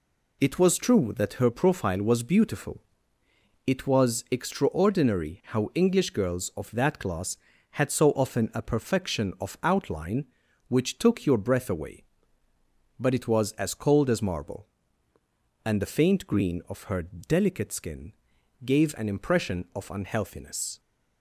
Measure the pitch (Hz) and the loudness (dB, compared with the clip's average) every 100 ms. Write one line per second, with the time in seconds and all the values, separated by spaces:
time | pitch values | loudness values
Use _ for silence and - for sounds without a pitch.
0 | _ _ _ _ 139 - 180 - - 247 | _ _ _ _ -2 4 4 4 4 4
1 | 113 95 104 - 123 - 185 185 104 95 | 4 0 -2 2 0 4 2 2 -2 0
2 | 104 120 117 190 220 - - - _ _ | 2 0 2 2 2 -2 -10 -14 _ _
3 | _ _ _ _ _ _ - 131 - 131 | _ _ _ _ _ _ -2 -2 2 4
4 | 127 117 - 127 - - 170 - 196 190 | 4 0 -4 -6 -4 0 0 2 2 4
5 | 131 95 78 90 - 113 107 160 185 190 | 2 2 -4 -10 -4 -2 -2 0 2 2
6 | 180 - 92 90 - - - 110 139 - | -2 -2 -2 -4 -8 -10 -8 -2 -2 -2
7 | 98 82 95 - _ _ _ - 143 - | -6 -4 -6 -10 _ _ _ -4 -4 4
8 | 151 139 131 123 113 117 - 113 - 190 | 2 4 -2 0 -2 -4 -4 -6 -2 -4
9 | 185 - 101 - 98 - 156 190 - 78 | -2 -4 -4 -4 -10 -4 0 0 -2 -8
10 | 80 120 151 _ _ _ _ 123 127 - | -4 -4 -6 _ _ _ _ 0 0 2
11 | 233 233 - 117 101 127 - 85 69 - | 2 2 0 0 2 -2 0 -6 -8 -14
12 | _ _ _ _ _ _ _ _ _ - | _ _ _ _ _ _ _ _ _ -4
13 | 127 127 120 110 104 - 98 - 147 147 | 0 0 2 2 2 -4 -6 -2 4 4
14 | 135 110 101 80 71 - - _ _ _ | 4 0 0 -4 -8 -14 -18 _ _ _
15 | _ _ _ _ _ _ 113 104 95 - | _ _ _ _ _ _ -2 0 0 2
16 | 170 196 - 104 92 87 - 98 - 92 | 2 2 0 0 0 -4 -8 -14 -6 -6
17 | 82 90 - 165 202 - 107 - 87 69 | -6 -14 -2 0 0 -2 -8 -8 -10 -12
18 | 73 _ _ _ _ _ 123 139 156 - | -14 _ _ _ _ _ 0 2 2 0
19 | 107 98 - 175 - 90 - 101 - 98 | -4 -4 0 -2 0 -6 -6 -12 -8 -8
20 | 92 113 98 - 67 - - - _ _ | -4 -4 -4 -10 -12 -10 -10 -12 _ _
21 | _ _ | _ _